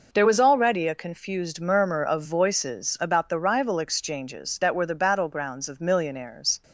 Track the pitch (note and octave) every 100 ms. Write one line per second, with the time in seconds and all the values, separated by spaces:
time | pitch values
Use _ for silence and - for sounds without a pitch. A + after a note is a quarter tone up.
0 | _ G#3 G#3 G#3+ C4 C#4 A#3 G3 D#3+ D#3
1 | F3 E3+ - F#3+ E3+ D#3 F3 G3 F#3+ D#3
2 | D3 D#3 D3+ E3 F#3 G3 C3+ A2 G2+ -
3 | F3 E3+ - E3+ F3+ A#3+ B3+ F3 D#3 -
4 | - C#3+ C3 G#2+ C2+ - F3+ F3 E3+ D#3+
5 | F#3 G3 E3 D3 C#3 C3 C#3 C3+ E3+ F#3
6 | D3+ C3+ B2 A#2+ D3+ - _